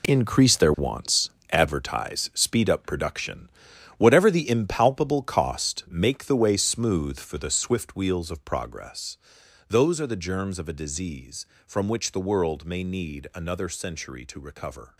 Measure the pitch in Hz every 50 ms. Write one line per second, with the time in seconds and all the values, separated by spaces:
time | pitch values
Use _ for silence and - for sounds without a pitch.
0 | - - 143 135 113 - - - 131 123 - - - 78 76 - 71 62 52 62
1 | - - - - - - _ _ _ - - 82 80 76 76 71 67 - - 57
2 | 55 - - - - - _ - - - - 117 107 87 80 - _ - - 71
3 | 78 76 - - - - 50 - - - _ - - - - - - - - _
4 | 104 117 131 175 190 226 170 170 147 117 117 117 107 92 - - 117 127 135 -
5 | 156 135 147 143 131 - - - 69 65 67 - - - - - - - 90 85
6 | 95 120 135 - - - 139 123 113 107 101 95 - - - - 117 117 98 82
7 | 73 71 67 - - - - 73 76 73 - - - - 120 113 - - - 95
8 | 98 92 92 87 82 80 87 - _ - 78 65 58 57 52 50 50 - - -
9 | - - - _ _ _ - - _ _ _ _ _ _ 101 117 139 170 175 151
10 | 156 123 113 92 85 90 92 95 98 98 92 90 78 82 80 71 78 73 71 90
11 | 92 85 73 65 64 62 67 - - _ _ _ _ _ - 104 101 101 117 113
12 | - - - 98 92 95 104 95 87 80 78 69 78 85 90 90 92 92 92 95
13 | 87 78 71 69 67 - - 87 82 85 90 90 95 85 - - - 92 82 -
14 | - - 65 64 62 67 - 71 69 73 - - - 71 64 62 57 - _